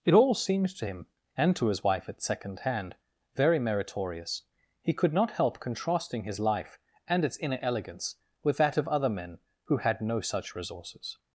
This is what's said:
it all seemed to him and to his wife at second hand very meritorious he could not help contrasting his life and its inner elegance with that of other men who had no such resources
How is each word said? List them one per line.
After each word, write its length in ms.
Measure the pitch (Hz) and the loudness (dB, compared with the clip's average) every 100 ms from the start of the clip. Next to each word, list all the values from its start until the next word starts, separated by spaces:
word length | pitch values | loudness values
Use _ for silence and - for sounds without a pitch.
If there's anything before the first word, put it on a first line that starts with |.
it 120 | - | 8
all 180 | 185 262 | 8 6
seemed 420 | 220 - 196 190 - | 2 0 0 0 -2
to 100 | |
him 220 | 101 90 - _ _ - | -6 -6 -12 _ _ 0
and 200 | 160 180 | 2 4
to 100 | 113 | 2
his 160 | 95 | 2
wife 260 | 98 92 - | 2 0 -2
at 140 | - | -10
second 380 | - 104 101 95 | -4 -4 -6 -6
hand 340 | 131 117 92 - _ _ _ | -4 -4 -6 -14 _ _ _
very 240 | - 147 165 | 0 2 4
meritorious 840 | 117 104 95 - 92 85 85 - _ _ _ _ | 2 0 -2 -4 -4 -4 -8 -12 _ _ _ _
he 120 | - | -4
could 200 | - 165 | 0 2
not 180 | 160 226 | 2 0
help 280 | - 131 - | 0 0 0
contrasting 640 | 127 117 - 175 - 120 | -8 -4 -2 -2 -2 -6
his 180 | 101 98 | -6 0
life 400 | 107 104 - - _ _ - | 0 0 -4 -18 _ _ -2
and 180 | 180 | 0
its 140 | 147 - | 0 -2
inner 200 | 151 131 | -4 -2
elegance 540 | 127 120 - - - - _ _ | -2 -2 -4 -8 -10 -10 _ _
with 160 | 147 135 | -2 2
that 180 | 147 156 | 2 4
of 100 | 151 | 2
other 220 | 147 135 | 2 2
men 300 | 98 87 85 _ _ | 0 -6 -12 _ _
who 140 | - 139 | -2 2
had 240 | 117 107 | 2 0
no 180 | 110 117 | 0 0
such 340 | - 98 - | -2 -4 -4
resources 600 | 90 87 87 - - - - _ | -10 -8 -10 -14 -16 -16 -16 _